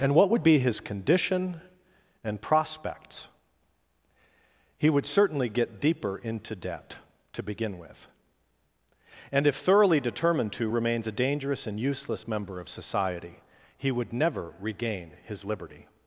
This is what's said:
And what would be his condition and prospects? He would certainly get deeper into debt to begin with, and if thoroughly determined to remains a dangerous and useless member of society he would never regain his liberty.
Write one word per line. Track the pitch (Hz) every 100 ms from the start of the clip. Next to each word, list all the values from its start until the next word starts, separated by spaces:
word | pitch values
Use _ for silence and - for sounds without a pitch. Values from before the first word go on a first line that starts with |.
And | 135
what | 143 190
would | 220
be | 160 151
his | 127 110
condition | - 101 95 185 - 185 185 165 - _ _ _ _ _
and | 110 104
prospects? | - 156 156 - 90 - - - - _ _ _ _ _ _ _ _ _ _ _ _ _ _ _
He | 151
would | 143 -
certainly | - 202 151 123
get | 107 117 104
deeper | 147 156 104 98
into | 117 113 - 98
debt | 92 82 - - _ _ _
to | -
begin | 101 101 110 90
with, | 80 - - _ _ _ _ _ _ _ _ _ _ - -
and | 139 147
if | -
thoroughly | - 202 202 156
determined | 120 - 170 160 110
to | - 113
remains | 117 117 117 110
a |
dangerous | 104 127 147 139 139 113
and | 104
useless | 127 135 - 110 -
member | 107 95 92
of | 87
society | - - 107 95 90 85 85 _ _ _ _
he | 135
would | 120 110
never | 120 160 113 82 80
regain | 104 104 117 98 85 -
his | - 101
liberty. | 98 104 82 76 - _